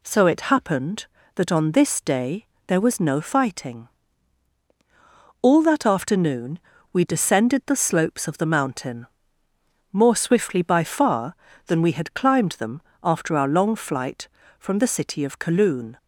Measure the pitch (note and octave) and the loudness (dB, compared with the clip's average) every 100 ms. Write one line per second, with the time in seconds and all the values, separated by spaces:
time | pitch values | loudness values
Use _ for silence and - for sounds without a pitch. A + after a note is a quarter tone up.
0 | - G#3+ F3+ D3 - C4+ - C#3+ C#3 A3 | -2 2 4 2 0 0 0 -4 -4 -8
1 | - _ _ - - E3 D#3 E3+ C#4+ - | -14 _ _ -6 -2 0 2 2 2 0
2 | - C3 B2+ F#3+ _ _ - F#3 A#3+ - | -2 -2 -4 -8 _ _ -4 0 0 0
3 | D#3+ C#3 - C4+ B3 - C3 A#2 A2+ _ | 0 -2 0 0 0 -4 -14 -14 -20 _
4 | _ _ _ _ _ _ _ _ _ _ | _ _ _ _ _ _ _ _ _ _
5 | _ _ _ _ B3 D4+ D#4+ G#3 A3+ F#3+ | _ _ _ _ 4 6 4 2 2 0
6 | - G3 E3 B2 A#2+ E3 _ _ _ F3+ | 0 0 0 -2 -8 -12 _ _ _ -2
7 | E3+ E3 - G3 A#3+ C4+ - C#4 - E3+ | 0 -2 2 2 4 0 0 -2 0 0
8 | D#3+ - - - D#3+ D#3 C3+ - C3 A#2 | 0 -4 -10 -4 0 0 -2 -6 -10 -10
9 | A#2+ _ _ _ _ _ _ _ _ F#3+ | -16 _ _ _ _ _ _ _ _ 2
10 | A#3 A3 - A#3+ - F#3 E3+ E3+ D#3+ - | 4 4 2 0 2 -2 2 0 0 0
11 | C#4 B2 B2 - _ - - E3 E3+ D#3+ | 0 2 -4 -12 _ -20 -2 2 2 0
12 | D#3+ - C4+ C4+ F#3+ - A2 C3+ _ _ | -8 -2 2 2 0 -4 -10 -10 _ _
13 | F3 E3 - D#3 C#3 E3 G#3 A3 - C#3 | -2 -2 -2 -2 2 2 0 -2 -6 -6
14 | B2+ - - _ _ _ - G3 B3 - | -6 -10 -18 _ _ _ -6 -2 -2 -2
15 | D3 - C#3 - - F3 G#3 B2+ A2+ B2+ | -6 -6 -8 -6 -2 0 0 0 -8 -16